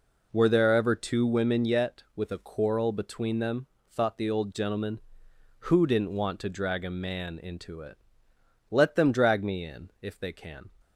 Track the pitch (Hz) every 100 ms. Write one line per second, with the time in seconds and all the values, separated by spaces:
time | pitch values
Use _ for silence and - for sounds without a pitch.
0 | _ _ _ 113 113 113 110 113 113 113
1 | - 120 120 117 117 120 117 117 120 -
2 | _ - 107 98 - - 107 110 113 104
3 | - - 113 113 113 120 131 _ _ -
4 | 113 - 110 110 104 101 104 104 107 113
5 | - - - _ - _ - 175 160 113
6 | 98 101 101 90 101 92 95 92 90 90
7 | 92 92 90 82 92 87 - 82 73 -
8 | _ _ _ _ _ _ _ 120 156 -
9 | 151 127 120 107 101 92 82 64 90 _
10 | 101 - 92 - 85 71 - - _